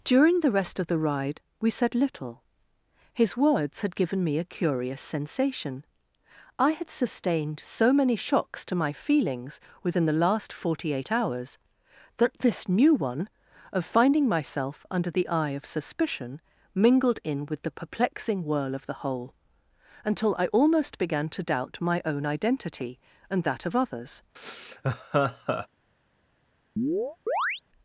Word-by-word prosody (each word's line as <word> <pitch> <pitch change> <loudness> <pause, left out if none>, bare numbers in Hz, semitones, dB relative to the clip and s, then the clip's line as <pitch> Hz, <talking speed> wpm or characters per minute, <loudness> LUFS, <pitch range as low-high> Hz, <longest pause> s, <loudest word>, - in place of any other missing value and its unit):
During 310 +8 +6
the 300 -6 +3
rest 195 -2 +1
of 180 - -1
the 170 - +1
ride 145 -2 -2 0.2
we 225 - +3
said 235 +1 +1
little; 240 - -2 0.7
his 230 -2 +2
words 260 - +2
had 205 -4 -3
given 185 0 0
me 155 -2 0
a 175 +2 -6
curious 135 -4 -2
sensation; 150 - -2 0.7
I 265 +4 +5
had 320 +1 -7
sustained 165 - -1
so 230 +3 +4
many 270 -4 +4
shocks - - 0
to 180 -2 -1
my 150 -2 0
feelings 145 - 0 0.2
within 175 -1 +1
the 155 0 +2
last 200 +6 +2
forty 165 -2 -3
eight 135 +7 -4
hours, 140 - -1 0.6
that 240 +1 +2
this 240 -3 +2
new 255 - +6
one 155 - -3 0.4
of 185 -3 -1
finding 275 +5 +5
myself 145 - -2
under 175 -1 -1
the 180 +1 0
eye 160 -4 0
of 140 +1 -6
suspicion, 150 - -2 0.3
mingled 240 +4 +5
in 145 -2 -3
with 150 0 -6
the 165 -4 -6
perplexing 215 +1 -2
whirl 145 -3 -1
of 135 +1 -8
the - - -8
whole, 130 -1 -5 0.7
until 210 -1 +1
I 180 - +3
almost 300 - +4
began 155 -4 -1
to 185 - -5
doubt 150 -6 -2
my 175 0 0
own 150 -2 -2
identity 150 - -2 0.3
and 190 -2 0
that 155 - -2
of - - -4
others. 215 - -2
175 Hz, 140 wpm, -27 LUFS, 145-235 Hz, 0.7 s, During